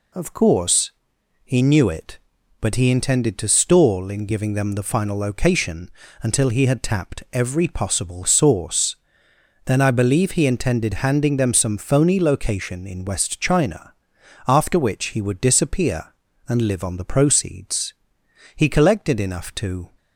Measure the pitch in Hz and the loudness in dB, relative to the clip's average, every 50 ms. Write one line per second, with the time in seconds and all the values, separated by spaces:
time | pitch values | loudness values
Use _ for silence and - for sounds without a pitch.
0 | _ _ _ 180 160 - _ - 226 220 143 90 87 85 - - - - _ _ | _ _ _ -10 -10 -10 _ 2 4 4 4 2 2 0 0 0 0 -4 _ _
1 | _ _ _ _ _ _ _ _ _ _ 131 123 127 139 147 156 131 95 80 - | _ _ _ _ _ _ _ _ _ _ 0 2 4 4 6 4 4 2 0 -6
2 | _ - - - _ _ _ _ _ _ _ _ - 110 107 113 127 127 127 127 | _ -16 -20 -20 _ _ _ _ _ _ _ _ -4 -4 0 0 2 2 2 0
3 | - - 131 127 117 113 95 - - 104 - - - - 175 180 165 120 95 92 | 0 0 -2 0 -2 -4 -4 -4 -2 0 0 0 4 4 6 6 6 6 2 -2
4 | 92 98 101 101 107 101 110 101 107 107 104 104 101 104 98 104 101 - - 117 | -6 -8 -8 -8 -4 -4 -4 -4 -2 -4 -2 -2 -2 -2 -4 -4 -4 -2 -2 -2
5 | 104 104 101 101 101 101 101 - - 175 190 - - - 82 80 90 - - - | -2 -2 -4 -4 -4 -6 -2 0 2 2 2 0 -4 -6 -10 -12 -14 -16 -18 -20
6 | - - - - - 117 - - 135 131 107 135 135 123 131 110 - - 117 95 | -20 -20 -16 -6 -4 -2 0 0 0 0 2 2 2 2 0 -2 -2 -4 -4 -4
7 | 87 _ - - - _ - 123 123 123 135 160 180 - _ - 110 95 - - | -6 _ -14 -16 -16 _ -4 -4 -4 -2 0 -2 -2 -2 _ -6 -4 -4 -4 -4
8 | 98 85 87 90 90 - - - 156 147 123 90 78 73 - - - - - _ | -6 -8 -10 -8 -2 0 2 4 4 4 4 2 -2 -6 -4 -4 -4 -4 -6 _
9 | _ _ _ _ _ _ _ _ _ _ _ _ _ - 131 131 139 135 123 120 | _ _ _ _ _ _ _ _ _ _ _ _ _ 0 2 2 2 2 2 2
10 | 123 123 139 170 190 180 - 180 151 131 123 117 - 131 123 117 113 110 95 - | 2 4 4 2 2 0 0 0 2 2 0 0 0 -2 0 0 0 -2 -4 -2
11 | - 135 139 147 143 147 143 131 131 123 110 - - 117 104 101 - - 143 143 | -2 0 0 2 2 0 0 0 0 2 2 0 0 0 -2 -4 -2 2 2 4
12 | 160 175 190 196 175 151 139 - - - 104 92 - - - 90 92 98 95 92 | 4 4 2 2 2 0 0 0 0 -2 -2 -2 -6 -8 -10 -12 -10 -10 -10 -8
13 | 92 98 95 90 - - - _ - - 180 180 151 101 - - - - _ _ | -6 -6 -4 -4 -4 -6 -4 _ -2 0 0 0 0 -2 -4 -10 -16 -20 _ _
14 | _ _ _ _ _ - - - - - 127 151 - - - 180 139 107 - _ | _ _ _ _ _ -20 -20 -8 0 2 2 2 2 2 0 0 0 0 -2 _
15 | - - - 113 98 101 101 - - 127 - - 170 139 - - 180 127 87 80 | -8 -6 -6 -4 -4 -4 -4 0 0 2 2 2 0 0 -2 -2 -2 -2 -2 -4
16 | - - _ _ _ _ _ _ _ - 120 120 117 107 98 85 95 90 87 87 | -10 -14 _ _ _ _ _ _ _ -4 -2 0 0 0 -2 -4 -6 -8 -8 -8
17 | 92 - - 135 143 147 - - - 90 87 90 92 _ - - - - _ _ | -6 -2 2 4 4 4 4 0 -2 -4 -14 -16 -10 _ -6 -6 -6 -8 _ _
18 | _ _ _ _ _ _ _ _ - - _ - 156 143 - 160 147 175 226 202 | _ _ _ _ _ _ _ _ -20 -20 _ 0 0 2 4 4 4 4 4 2
19 | _ - 135 104 101 92 90 87 - - _ - 104 95 92 92 87 - _ _ | _ -4 -2 -2 -2 -4 -6 -8 -10 -12 _ -8 -6 -6 -6 -6 -10 -14 _ _
20 | _ _ _ | _ _ _